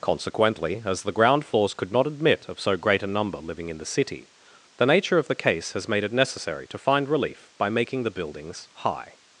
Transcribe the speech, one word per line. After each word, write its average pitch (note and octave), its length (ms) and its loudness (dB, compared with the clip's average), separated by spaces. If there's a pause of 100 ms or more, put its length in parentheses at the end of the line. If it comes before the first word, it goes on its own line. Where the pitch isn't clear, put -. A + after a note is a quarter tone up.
Consequently, G2+ 800 0
as F#2+ 200 -4
the G2+ 80 -4
ground B2 340 4
floors G#2 280 2
could F#2 180 -6
not B2+ 160 4
admit D3+ 420 2
of F2+ 100 -12
so G2+ 160 0
great G2 280 2
a G2+ 40 -4
number G2+ 300 -2
living E2 320 -8
in D#2+ 80 -8
the D#2 80 -12
city, - 460 -4 (460)
the B2 80 4
nature E3+ 340 4
of C#3+ 80 -2
the - 80 0
case - 380 0
has G2 140 -6
made G#2 160 0
it G#2 80 -4
necessary A2 560 -2
to - 100 -12
find C#3 300 0
relief C#3 500 -2
by G#2 120 0
making A#2 340 -2
the A2+ 80 -2
buildings D#2 640 -10
high. C#2+ 440 -4 (240)